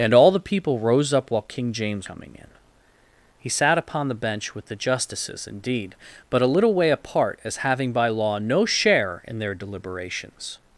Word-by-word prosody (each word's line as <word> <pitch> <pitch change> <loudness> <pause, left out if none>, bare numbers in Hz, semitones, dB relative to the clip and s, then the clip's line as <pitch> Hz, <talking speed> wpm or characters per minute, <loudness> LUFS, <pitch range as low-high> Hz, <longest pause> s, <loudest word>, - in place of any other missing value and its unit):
And 120 0 +4
all 185 +9 +11
the 195 - +1
people 165 - -2
rose 130 +6 +2
up 135 - +2
while 110 -3 -1
King 120 +1 -6
James 105 -3 -5
coming - - -15
in. - - -22 0.9
He - - -10
sat 145 +3 +4
upon 150 -4 -3
the 125 - -3
bench 110 -1 -5
with 105 - -14
the 110 - -9
justices 125 +4 -3
indeed, 100 -2 -6 0.3
but 125 - +2
a 125 - +5
little 205 - +4
way 175 -4 +3
apart, 140 - 0
as - - -5
having 130 -2 0
by 120 -1 +2
law 110 -2 -1
no 130 - +2
share 150 - +3
in 115 - -10
their 100 -2 -4
deliberations. 90 -1 -9
120 Hz, 190 wpm, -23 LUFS, 105-140 Hz, 0.9 s, all